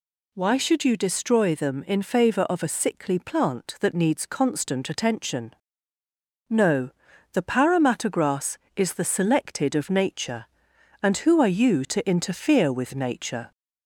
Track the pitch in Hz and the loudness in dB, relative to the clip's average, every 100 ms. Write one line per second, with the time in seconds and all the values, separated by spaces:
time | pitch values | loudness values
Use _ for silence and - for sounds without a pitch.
0 | _ _ _ - 185 262 - 330 269 220 | _ _ _ -4 0 0 2 2 2 2
1 | 190 - - 233 196 156 147 135 - 196 | 0 -2 0 2 2 0 -2 -4 -4 -4
2 | 196 247 233 196 - 180 165 - - - | 0 2 2 2 -2 -2 -4 -2 -4 -4
3 | - 180 - 320 208 120 - - 202 175 | -4 -4 -2 -2 0 -2 -12 -2 -2 2
4 | 165 156 - - 262 - - 131 131 160 | 0 0 -6 -2 -2 -2 -6 -6 -6 -2
5 | 226 220 - 131 117 _ _ _ _ _ | -2 -2 -6 -8 -8 _ _ _ _ _
6 | _ _ _ _ _ 226 190 139 127 _ | _ _ _ _ _ 2 4 2 -2 _
7 | _ - _ - - 247 302 359 285 208 | _ -20 _ -6 -2 2 4 4 4 2
8 | 214 175 147 139 - - _ - 185 - | -2 0 0 0 -6 -12 _ -4 -4 -2
9 | 175 - 196 269 - - 143 151 143 190 | -4 -2 2 0 -2 -4 -2 -2 0 0
10 | 190 - - 117 - _ _ _ _ _ | 0 -4 -10 -10 -14 _ _ _ _ _
11 | 196 196 311 330 226 180 254 156 135 208 | 0 2 2 4 4 4 2 2 0 -4
12 | 196 180 - 175 - 285 156 127 127 135 | 0 0 -2 -6 2 4 4 0 -6 -4
13 | 123 - - 120 117 _ _ _ | -6 -6 -8 -8 -10 _ _ _